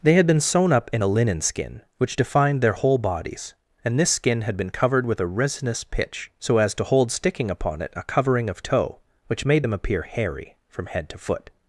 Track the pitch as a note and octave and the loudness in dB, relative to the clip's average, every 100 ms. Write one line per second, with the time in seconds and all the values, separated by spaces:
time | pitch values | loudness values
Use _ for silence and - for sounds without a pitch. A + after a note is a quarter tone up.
0 | D3+ F3 E3+ D#3 - F3 F3+ B2+ - A#2 | 6 6 6 4 2 2 4 2 2 0
1 | G2 G#2+ A#2 E2 - - B1 E2 _ _ | 2 2 2 0 -4 -6 -10 -12 _ _
2 | B2 - B2 D3 C#3+ C#3 A#2+ G2 C3+ C3 | -2 0 0 2 2 2 2 2 2 2
3 | G#2 E2+ - - - _ _ _ - B2 | 0 -4 -8 -12 -16 _ _ _ -2 0
4 | F3 - B2 A#2 G#2+ F#2+ F#2 - B2+ C3 | 0 2 0 0 -2 -4 -6 0 2 2
5 | B2 G#2+ F2 F#2+ C#3 - B2 A2+ - - | 0 -2 -2 0 -2 -2 -4 -6 -4 -4
6 | - - - _ - A2+ G#2 - G#2+ C3+ | -4 -6 -16 _ 0 2 2 0 2 2
7 | A#2+ - F#3 - A2+ F2+ F2+ D#2 D#2 - | 2 0 -4 -2 -6 -2 -4 -4 -8 -8
8 | - - C3 B2 A#2 E2+ - C3 - - | -2 0 2 0 0 -6 -2 -2 -2 -8
9 | _ _ _ A2+ C3+ D3+ A#2+ G2+ - F#2 | _ _ _ -4 0 2 0 -2 -2 -2
10 | - - G2+ C2+ - _ _ - F2+ - | -2 -4 -4 -6 -14 _ _ -10 -6 -8
11 | D2+ - - F#2+ - _ | -8 -12 -6 -6 -6 _